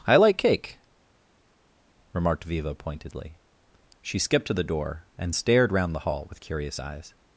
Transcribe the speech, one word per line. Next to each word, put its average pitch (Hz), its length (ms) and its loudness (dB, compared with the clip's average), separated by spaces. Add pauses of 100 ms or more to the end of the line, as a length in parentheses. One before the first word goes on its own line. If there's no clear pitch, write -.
"I 120 100 8
like 202 220 6
cake!" - 400 0 (1400)
remarked 85 320 0
Viva 78 300 -4
pointedly. 73 600 -12 (640)
She - 180 -6
skipped 147 280 0
to - 60 -2
the 92 100 0
door, 76 420 -4 (120)
and 87 180 -4
stared 120 380 4
round 90 220 0
the 76 60 -4
hall 73 300 -4
with - 100 -16
curious 73 400 -8
eyes. 71 340 -12 (220)